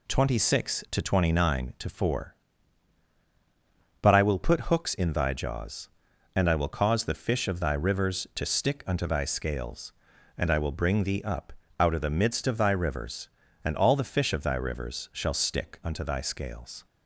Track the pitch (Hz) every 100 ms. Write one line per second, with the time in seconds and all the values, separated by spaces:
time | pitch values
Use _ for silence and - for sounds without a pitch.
0 | - - 135 120 - 135 - - - -
1 | - 95 85 85 85 67 64 - 90 -
2 | 90 64 - _ _ _ _ _ _ _
3 | _ _ _ _ _ _ _ _ _ _
4 | 208 196 202 190 - 170 - 165 - -
5 | 87 76 67 67 62 57 53 - - _
6 | _ _ _ 98 87 80 71 - 104 117
7 | - 80 - 123 - 87 80 73 87 98
8 | 95 92 - - 80 - 139 143 - 90
9 | 82 76 69 - 82 71 58 - - _
10 | _ _ _ - 82 76 73 73 87 104
11 | 95 98 104 82 - - _ - 87 78
12 | 73 78 110 - 135 113 104 98 82 64
13 | 57 - - _ _ _ - 78 101 139
14 | 131 - 135 78 73 64 64 60 60 -
15 | - - 80 71 - 69 - - 85 78
16 | 76 67 - - 67 57 62 - _ _